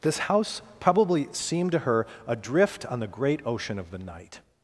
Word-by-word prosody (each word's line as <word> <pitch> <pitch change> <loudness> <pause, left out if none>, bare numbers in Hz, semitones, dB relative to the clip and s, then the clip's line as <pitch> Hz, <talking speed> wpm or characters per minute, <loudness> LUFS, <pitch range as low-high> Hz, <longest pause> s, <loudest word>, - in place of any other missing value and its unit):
This 155 0 +1
house 210 +2 +1 0.2
probably 180 -5 +4
seemed 175 +2 -1
to 165 - +3
her 115 -5 +1 0.2
adrift 125 - +1
on 125 -1 -5
the 110 - -4
great 135 - -1
ocean 115 -2 -4
of 90 -3 -11
the 95 - -11
night. 90 -3 -15
140 Hz, 180 wpm, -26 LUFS, 110-180 Hz, 0.2 s, probably